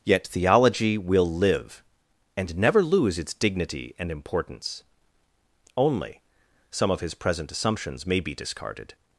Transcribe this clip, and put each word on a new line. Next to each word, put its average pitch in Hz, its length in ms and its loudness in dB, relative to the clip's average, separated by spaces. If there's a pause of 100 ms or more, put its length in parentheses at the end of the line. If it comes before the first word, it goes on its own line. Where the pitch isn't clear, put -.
Yet 95 240 4
theology 107 720 4
will 90 320 2
live, 82 540 0 (540)
and 85 200 -6
never 147 260 4
lose 147 360 2
its - 140 -8
dignity 82 680 -2
and 87 100 -6
importance; 78 760 -8 (920)
only, 127 460 0 (500)
some 98 200 0
of 87 100 0
his 85 120 -6
present 82 380 -4
assumptions 92 560 -4
may 92 120 2
be 76 140 -6
discarded. - 600 -12 (240)